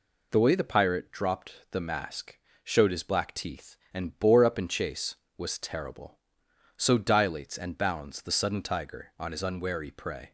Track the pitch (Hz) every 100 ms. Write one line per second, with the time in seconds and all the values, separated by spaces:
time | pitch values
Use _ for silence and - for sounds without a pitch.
0 | _ _ _ 107 117 185 - 104 95 90
1 | - - 95 92 - - _ 95 82 76
2 | - - - - _ _ - - 104 90
3 | - 95 87 - 85 69 - _ _ 92
4 | 87 _ 107 120 117 117 90 - 87 65
5 | - - _ - 85 - - 82 69 -
6 | - _ _ _ _ _ _ _ - 123
7 | 101 107 101 78 71 - 90 82 98 82
8 | 71 - - - 101 104 - 90 71 62
9 | - _ 85 80 92 92 90 87 71 -
10 | 90 69 65